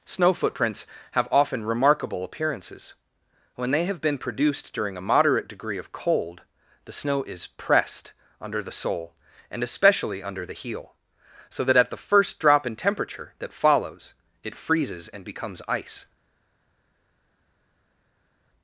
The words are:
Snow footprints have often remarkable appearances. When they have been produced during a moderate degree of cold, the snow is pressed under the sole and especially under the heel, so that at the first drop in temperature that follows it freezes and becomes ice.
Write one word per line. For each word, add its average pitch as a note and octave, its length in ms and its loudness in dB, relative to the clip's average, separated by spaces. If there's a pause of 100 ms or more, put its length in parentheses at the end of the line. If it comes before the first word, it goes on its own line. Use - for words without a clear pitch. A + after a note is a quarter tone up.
Snow F3+ 280 4
footprints A#2 540 0 (240)
have B2 200 2
often C3+ 320 2
remarkable A#2 600 2
appearances. - 720 -6 (600)
When B2 160 -2
they D#3+ 140 2
have F3+ 160 -4
been D3 160 0
produced C3 560 -2
during G#2 240 -2
a F#2 40 -6
moderate B2 460 4
degree G#2 300 -8
of F2+ 140 -10
cold, F#2 500 -2 (440)
the - 60 -12
snow C#3 320 -2
is F2+ 240 -8
pressed - 680 0 (260)
under G#2+ 240 -4
the F#2+ 80 -10
sole F2+ 420 -4 (380)
and A#2 120 -4
especially A#2+ 600 2
under F#2 220 -6
the E2+ 80 -12
heel, F#2+ 440 -10 (540)
so - 160 -4
that B2+ 120 4
at B2 140 6
the A2+ 60 -6
first - 420 2
drop D3 280 6
in A2+ 100 -4
temperature - 600 -4
that - 140 -6
follows G2+ 600 2 (300)
it - 100 -8
freezes G#2+ 540 -2
and G2 160 -14
becomes G2 420 -8
ice. - 420 -6 (2500)